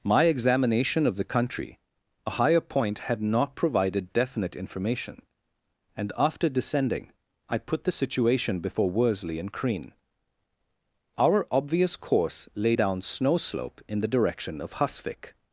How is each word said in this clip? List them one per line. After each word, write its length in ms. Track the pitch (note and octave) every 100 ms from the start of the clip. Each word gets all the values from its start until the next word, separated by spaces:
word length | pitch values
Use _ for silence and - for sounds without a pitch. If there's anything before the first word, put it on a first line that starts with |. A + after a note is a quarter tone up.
My 200 | G2+ A2+
examination 800 | E3 C#3+ A#2+ B2+ B2 A2+ C3 E3
of 120 | C#3+ F#2+
the 60 |
country 540 | F#2+ B2 B2 - A1+ - _ _ _ _
a 60 | -
higher 300 | - B2+ E3
point 380 | - C#3 G#2+ G#2+
had 240 | - A2+
not 340 | G#2+ A2+ C#3
provided 580 | - E3 A2 F#2+ G2 F#2
definite 420 | A#2 B2+ A#2 F#2
information, 680 | - F#2+ F#2+ G2+ B2 - - _ _ _ _ _ _ _ -
and 160 | G#2 -
after 320 | D3 - D#3+
descending 640 | B2+ - D3 C3 E2+ - _ _ _ -
I 100 | A#2
put 260 | - D#3
the 60 | -
situation 720 | - C3 - A#2 B2+ - F#2
before 300 | F2+ - F#2+
Worsley 500 | G2 A#2+ F#2+ F2 D#2+
and 120 | F#2+
Crean. 420 | - C3 F#2+ C2+ _ _ _ _ _ _ _ _ _ _ _ _ -
Our 300 | C3+ G3+ -
obvious 440 | C3 C#3+ E3+ F3+
course 520 | - - G#2+ E2 - -
lay 220 | - A2
down 300 | A#2 G2+ F#2+
snow 360 | - - C3 E3+
slope 440 | - C2+ B2 - -
in 120 | G#2+
the 80 | G#2+
direction 520 | B2 G2+ - - D2
of 140 | -
Husvik. 600 | - C#3 - - - - _ _